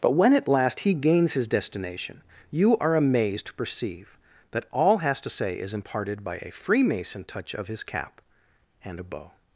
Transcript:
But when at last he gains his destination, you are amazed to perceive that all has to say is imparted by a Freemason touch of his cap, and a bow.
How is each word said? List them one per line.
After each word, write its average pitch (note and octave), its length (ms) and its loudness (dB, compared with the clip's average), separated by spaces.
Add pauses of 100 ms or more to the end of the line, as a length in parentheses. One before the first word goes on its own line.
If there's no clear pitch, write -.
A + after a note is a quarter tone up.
But B2+ 100 4
when F#3 220 6
at C#4 140 2
last C3 340 2
he G3+ 120 2
gains D#3+ 400 4
his B2 140 0
destination, F#2+ 760 -4 (260)
you G3+ 300 2
are D#3+ 160 0
amazed B2 520 2
to - 60 -14
perceive - 640 -8 (340)
that B2 220 -4
all F3 240 4
has D3+ 240 -2
to - 80 -6
say G2 240 -2
is G2 200 -6
imparted G#2 500 -6
by F2+ 140 -6
a - 140 -12
Freemason E3 720 0
touch - 300 -10
of G2 140 -6
his A2 160 -6
cap, - 360 -8 (640)
and F2+ 160 -10
a F2+ 40 -12
bow. D#2 280 -12 (240)